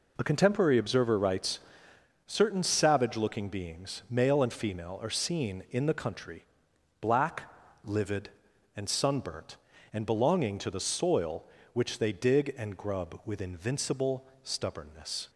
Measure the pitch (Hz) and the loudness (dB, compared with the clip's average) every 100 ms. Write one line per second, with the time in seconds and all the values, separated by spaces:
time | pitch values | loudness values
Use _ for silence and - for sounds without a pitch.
0 | _ - - 147 196 208 170 120 104 127 | _ -6 0 4 4 6 6 6 6 2
1 | 120 107 98 95 - - - - - - | 4 4 4 0 -4 -8 -12 -20 -20 -20
2 | _ _ - - 214 190 175 - 156 143 | _ _ -10 2 2 2 0 4 6 6
3 | 120 113 107 - 101 98 87 82 92 - | 2 0 -2 -2 -6 -6 -8 -10 -12 -14
4 | - 120 131 143 123 - 110 90 85 95 | -4 2 4 4 2 0 -4 -4 -10 -8
5 | 113 - - 175 113 92 - 123 147 151 | -6 -4 -2 -2 -2 -6 -4 0 0 0
6 | 117 90 - 82 _ _ _ _ _ _ | -4 -6 -12 -16 _ _ _ _ _ _
7 | 104 117 156 - - - - _ 113 104 | 2 4 2 -2 -14 -20 -20 _ -4 -2
8 | 98 101 98 _ _ _ _ - 101 - | 0 -4 -6 _ _ _ _ -10 -6 0
9 | 139 139 92 80 - - _ - - 107 | 0 0 -4 -10 -16 -20 _ -20 -8 -4
10 | 110 110 131 185 117 101 107 92 - - | 0 2 4 4 0 -2 -6 -4 -4 -2
11 | 180 143 82 85 - - - 120 120 - | 0 2 0 -6 -12 -20 -6 -2 -2 0
12 | 110 101 127 139 143 - 107 95 104 95 | -2 2 4 4 2 -6 -10 -6 -4 -4
13 | 85 87 - 101 92 87 107 139 - 131 | -6 -10 -8 -6 -6 -6 -4 -4 -2 -2
14 | 135 131 - _ - - 101 - 76 78 | 0 -2 -8 _ -8 -4 -4 -6 -14 -16
15 | - - - | -10 -10 -10